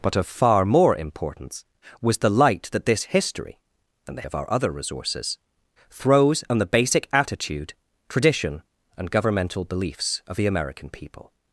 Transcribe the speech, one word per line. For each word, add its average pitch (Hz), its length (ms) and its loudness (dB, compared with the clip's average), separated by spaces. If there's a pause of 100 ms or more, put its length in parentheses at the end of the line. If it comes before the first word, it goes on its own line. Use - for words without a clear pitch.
But 95 140 0
of 95 120 0
far 107 380 4
more 127 300 6
importance 76 680 -10 (360)
was 117 160 2
the - 120 0
light 110 420 2
that 104 140 -4
this 113 180 2
history - 560 -4 (480)
(and 69 100 -10
the 69 100 -12
of 73 120 -10
our 73 160 -6
other 117 200 0
resources) 65 680 -8 (520)
throws 139 600 4
on 120 80 2
the 104 80 2
basic 120 480 2
attitude, 78 600 -2 (360)
tradition - 540 0 (340)
and 90 140 -6
governmental 101 540 0
beliefs - 600 -4
of 92 100 -8
the 104 120 0
American 76 420 -4
people. - 440 -16 (200)